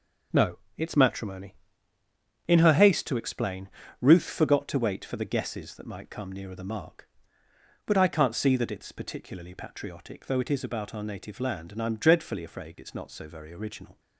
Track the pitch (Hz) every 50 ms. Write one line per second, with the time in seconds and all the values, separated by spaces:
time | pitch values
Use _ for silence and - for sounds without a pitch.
0 | _ _ _ _ _ _ - 156 110 90 87 - _ _ _ - 160 - - 147
1 | 135 120 - - 120 101 95 92 98 95 _ - _ _ _ _ _ _ _ _
2 | _ _ _ _ _ _ _ _ _ - 175 170 165 165 143 147 208 202 175 -
3 | - - 131 117 - - - - 120 98 92 95 95 - _ - - - - _
4 | - 131 165 180 - - - - 160 123 143 143 - - - 131 117 107 95 -
5 | - - - 107 110 95 - 113 - - - 98 80 - - - - - 101 92
6 | - _ - 113 101 92 92 95 98 95 92 90 92 98 110 101 80 - _ -
7 | _ _ _ _ _ _ _ _ _ _ _ _ _ _ _ _ _ - 202 190
8 | 185 180 - 160 143 117 - - - 139 131 117 120 104 107 - - - - -
9 | 98 - - 139 - - 113 90 85 90 90 - - - _ - - 95 87 -
10 | _ - - - - - 135 127 120 - 143 127 - 117 123 113 104 - - 107
11 | 104 107 101 95 - 110 101 - 127 131 104 85 80 85 101 110 113 117 113 110
12 | - 156 170 165 - - - 92 85 - - - 80 80 85 - - - - 104
13 | 82 - - - 80 78 85 80 78 78 87 87 107 107 - - 90 - - _
14 | _ _ _